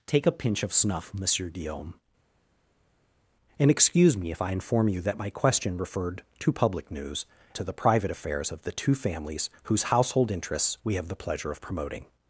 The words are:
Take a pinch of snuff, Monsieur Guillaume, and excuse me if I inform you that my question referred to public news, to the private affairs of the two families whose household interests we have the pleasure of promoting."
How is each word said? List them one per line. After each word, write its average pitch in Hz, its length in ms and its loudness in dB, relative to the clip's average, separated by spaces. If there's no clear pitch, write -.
Take 147 180 2
a 170 60 6
pinch 113 320 -2
of 98 100 -4
snuff, 95 400 0
Monsieur 95 360 -2
Guillaume, 78 460 -8
and 139 120 6
excuse 170 460 6
me 87 140 -4
if 80 100 -8
I 92 120 -2
inform 110 360 2
you 92 140 0
that 98 160 -2
my 101 120 -6
question 101 480 0
referred 90 440 -4
to - 120 2
public 95 380 0
news, 71 360 -8
to 104 100 -6
the 92 80 -6
private 110 380 4
affairs 73 420 -4
of 80 100 -12
the 85 100 -6
two - 220 0
families 78 560 -4
whose 110 200 0
household 123 460 2
interests - 540 -4
we 107 100 0
have 87 140 -4
the 85 80 -6
pleasure 76 360 -6
of - 80 -8
promoting." 76 460 -6